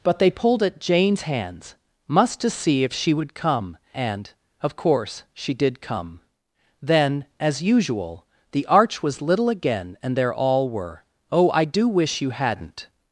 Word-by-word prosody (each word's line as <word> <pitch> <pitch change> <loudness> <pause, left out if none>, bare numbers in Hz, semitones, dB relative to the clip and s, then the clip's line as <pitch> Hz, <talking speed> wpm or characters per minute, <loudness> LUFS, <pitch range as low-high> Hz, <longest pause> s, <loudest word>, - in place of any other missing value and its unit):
But 175 -1 +2
they 190 -2 +5
pulled 235 +3 +1
at 190 -1 -1
Jane's 190 +3 +2
hands 100 - -6 0.3
must 200 - +3
to 235 - 0
see 145 -10 +1
if 130 - -5
she 160 +6 +1
would 150 -1 -4
come, 120 - -2 0.2
and, 105 -6 -5 0.3
of - - -4
course, - - 0
she 140 - -5
did 135 -1 -1
come. 85 -1 -8 0.6
Then, 145 -2 +2
as 155 0 -1
usual, 130 - 0 0.2
the 140 - -2
arch 210 +1 +5
was 145 -1 -3
little 185 +10 +2
again 110 - -3
and 130 0 -3
there 125 -2 +1
all 130 0 +1
were. 90 -7 -9 0.3
"Oh, 175 +2 +5
I 160 -1 +3
do 205 +10 +1
wish 175 -11 +1
you 135 - -1
hadn't!" 125 - -5
145 Hz, 170 wpm, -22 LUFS, 125-180 Hz, 0.6 s, they